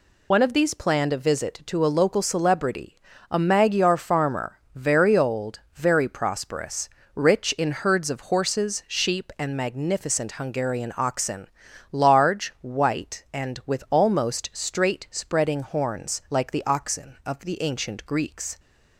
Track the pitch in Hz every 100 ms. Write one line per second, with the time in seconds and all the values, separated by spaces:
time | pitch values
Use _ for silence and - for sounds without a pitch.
0 | _ _ _ 196 254 294 302 - 180 151
1 | 143 139 143 143 107 - - 175 156 151
2 | 190 202 190 180 175 180 139 - - _
3 | _ - - 165 170 196 214 202 180 170
4 | - 165 147 110 58 - _ 131 135 147
5 | 190 208 131 113 107 - _ - 165 165
6 | 131 - 107 101 - 80 80 - - _
7 | _ - 147 202 - - 156 143 196 190
8 | 151 127 - 185 185 - 208 202 _ -
9 | - 180 - - 143 139 123 127 156 190
10 | 151 - 113 - 135 123 127 123 117 -
11 | 127 - - 95 98 _ - - - 139
12 | 139 135 143 202 - _ 127 127 139 110
13 | - - _ 139 131 120 - 135 - 151
14 | 214 180 120 - - - - - 185 -
15 | - - - 165 151 147 131 156 131 110
16 | - - _ 135 127 151 - 143 - -
17 | 139 123 - 139 175 180 156 123 - 104
18 | - 147 151 - - - _ _ _